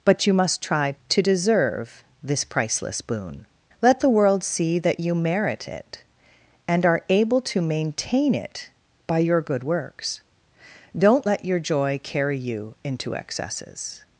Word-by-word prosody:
But 195 +1 +5
you 200 - +5
must 185 -3 +2
try 145 -3 -1
to 200 - +5
deserve 195 - +1 0.2
this 145 -1 -1
priceless 115 0 -2
boon. 95 -12 -8 0.4
Let 255 +2 +6
the 280 - +5
world 200 -4 +4
see 170 -3 0
that 175 0 0
you 170 0 -1
merit 170 +5 -1
it, - - -12 0.7
and 175 +1 +2
are 165 -2 +4
able 220 +7 +4
to 195 -5 -2
maintain 155 - 0
it - - -8 0.4
by 165 -1 0
your 170 0 +3
good 145 -6 -4
works. 165 +3 -4 0.8
Don't 210 - +5
let 205 -2 0
your 180 -1 0
joy 140 -4 -1
carry 140 -1 -2
you 115 -2 -7
into 135 -3 -5
excesses. - - -8
170 Hz, 150 wpm, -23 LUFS, 145-195 Hz, 0.8 s, Let